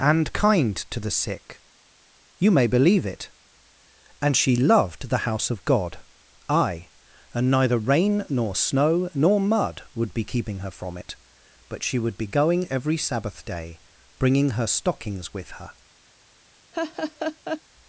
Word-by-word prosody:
"And 155 +3 +3
kind 165 - +3
to - - -5
the - - -5
sick." - - -3 0.8
"You 205 +4 +5
may 130 -8 +5
believe 155 - +4
it." - - -8 0.9
"And 145 -1 +2
she 125 -1 +5
loved 120 - +3
the 125 -1 0
house 110 -2 -1
of 115 -6 -6
God." 105 - 0 0.4
"Aye, 85 +1 0 0.4
and 125 +1 +1
neither 130 -2 +3
rain 180 - +2
nor 115 -8 -1
snow 160 - +2
nor 185 +9 +4
mud 210 +2 0
would 115 -2 -3
be 115 - -2
keeping 105 -2 -5
her 95 0 -8
from 90 0 -10
it, - - -11 0.5
but - - -9
she 125 - -1
would 115 -4 -3
be 110 - -5
going 170 - +2
every 150 +5 -1
Sabbath 115 -9 -4
day, 85 -1 -9 0.4
bringing 135 -2 +2
her 115 - -1
stockings 105 - -2
with 95 -3 -10
her." - - -15
125 Hz, 145 wpm, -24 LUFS, 105-155 Hz, 0.9 s, You